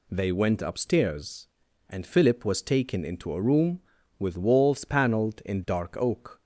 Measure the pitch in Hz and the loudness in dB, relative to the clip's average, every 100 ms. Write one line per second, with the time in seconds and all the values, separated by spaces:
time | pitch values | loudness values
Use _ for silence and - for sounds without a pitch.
0 | _ 92 92 90 107 107 78 - - 170 | _ -4 -2 0 0 0 -4 -8 0 0
1 | 104 76 - - - _ _ _ _ 95 | 0 -4 -10 -16 -20 _ _ _ _ -12
2 | - 131 135 120 104 95 - 139 123 95 | 0 4 4 2 -2 -4 0 -2 0 -4
3 | 73 90 87 78 110 151 170 180 _ _ | -4 -8 -6 -2 2 4 2 -2 _ _
4 | _ _ 95 87 101 131 139 139 - 143 | _ _ -4 -2 4 4 4 0 -2 0
5 | 127 110 110 - - 98 90 90 87 - | 2 2 -2 -4 -6 -6 -2 -4 -4 -4
6 | 123 107 - - | -2 -4 -10 -20